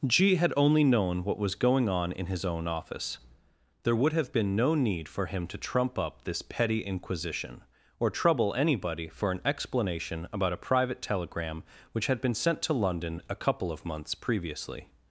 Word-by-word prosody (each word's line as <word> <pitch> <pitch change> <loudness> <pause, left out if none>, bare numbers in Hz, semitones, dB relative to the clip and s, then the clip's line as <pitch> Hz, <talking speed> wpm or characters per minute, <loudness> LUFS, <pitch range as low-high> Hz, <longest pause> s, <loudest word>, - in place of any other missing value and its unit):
G. 185 - +6
had 175 0 +3
only 150 +2 +6
known 95 -10 +3
what 100 - -1
was 100 -3 0
going 125 +3 +3
on 90 -2 0
in 95 0 -5
his 90 0 -4
own 85 -2 -2
office 80 -1 -4 0.6
there 115 0 +3
would 145 +7 +3
have 160 -5 0
been 100 -5 +1
no 125 +9 +4
need 105 - +1
for - - -3
him 90 -3 -4
to - - -9
trump 125 0 0
up - - -3
this - - -3
petty 110 -2 0
inquisition, 90 -4 -5 0.4
or - - +2
trouble 130 -12 +3
anybody 90 - 0
for 95 +4 -2
an 90 - -4
explanation 90 - -2
about 95 -3 +1
a - - -9
private 130 0 +2
telegram 85 -4 -4 0.3
which 115 -2 -1
had 130 -2 +1
been 125 -3 +1
sent 165 +8 +1
to 160 - +2
London 85 - -1
a - - -4
couple 90 -3 -1
of 80 +1 -9
months 75 -2 -4
previously. 85 -10 -4
100 Hz, 185 wpm, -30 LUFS, 85-130 Hz, 0.6 s, G